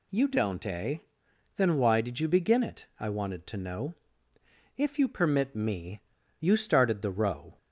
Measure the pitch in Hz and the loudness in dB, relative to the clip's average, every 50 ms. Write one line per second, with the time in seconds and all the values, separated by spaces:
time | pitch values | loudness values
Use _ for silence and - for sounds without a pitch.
0 | _ _ - 208 269 277 247 143 110 101 95 87 - 107 90 87 92 120 151 165 | _ _ 0 0 0 2 2 0 0 0 -2 -4 -4 -6 -4 -4 -4 -4 -6 -6
1 | _ _ _ _ _ _ _ _ _ _ _ - 196 180 160 143 123 117 110 113 | _ _ _ _ _ _ _ _ _ _ _ 0 0 2 2 4 4 4 4 4
2 | 113 123 123 123 156 156 165 185 170 214 226 254 247 113 82 - - _ _ _ | 2 -2 -4 -4 0 2 2 2 4 2 2 2 2 -4 -6 -12 -20 _ _ _
3 | - 107 104 104 101 98 95 85 - - - 101 92 92 90 95 123 160 175 _ | -6 -4 -2 -2 -2 -4 -4 -8 -8 -8 -8 -6 -6 -4 -4 -4 -6 -6 -8 _
4 | _ _ _ _ _ _ _ _ _ _ _ _ _ _ _ - 285 285 - - | _ _ _ _ _ _ _ _ _ _ _ _ _ _ _ -4 -4 -2 0 0
5 | 277 277 - - 180 156 143 139 135 131 - 107 107 110 101 87 82 87 104 - | 0 0 2 0 2 2 4 2 0 0 -2 -2 -2 -2 -2 -4 -6 -10 -12 -12
6 | _ _ _ _ _ _ _ _ - 170 214 214 - - 165 139 127 117 110 101 | _ _ _ _ _ _ _ _ 2 2 2 2 2 2 4 4 4 4 2 -2
7 | 104 101 92 98 110 101 80 78 78 85 - _ _ _ | -2 -4 0 0 0 0 0 -4 -10 -18 -20 _ _ _